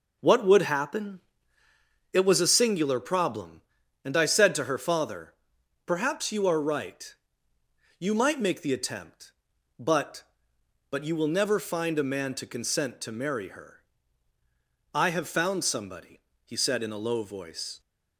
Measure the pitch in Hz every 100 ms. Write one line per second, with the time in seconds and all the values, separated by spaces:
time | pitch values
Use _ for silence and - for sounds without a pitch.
0 | _ _ 143 240 196 202 - 143 143 220
1 | 208 190 _ _ _ _ _ _ _ _
2 | _ 185 190 180 170 - 240 190 143 123
3 | - 185 165 110 85 82 _ _ _ _
4 | 147 160 156 - 196 151 127 131 - 165
5 | 135 90 78 _ _ _ _ _ - 175
6 | 254 311 - 214 190 160 147 147 92 -
7 | - _ _ _ _ _ _ _ _ _
8 | 180 214 269 311 196 160 147 127 - 107
9 | 85 _ - _ _ _ _ - 123 156
10 | 135 - _ _ _ _ _ _ _ 139
11 | 151 165 151 175 208 208 - 170 165 156
12 | 135 139 135 127 110 123 113 - 135 -
13 | - 110 143 127 92 - 78 - _ _
14 | _ _ _ _ _ _ _ _ _ 147
15 | 175 170 147 165 175 190 - 123 101 87
16 | - - _ _ _ 117 - 120 110 107
17 | 113 120 98 101 82 80 - - _ _
18 | _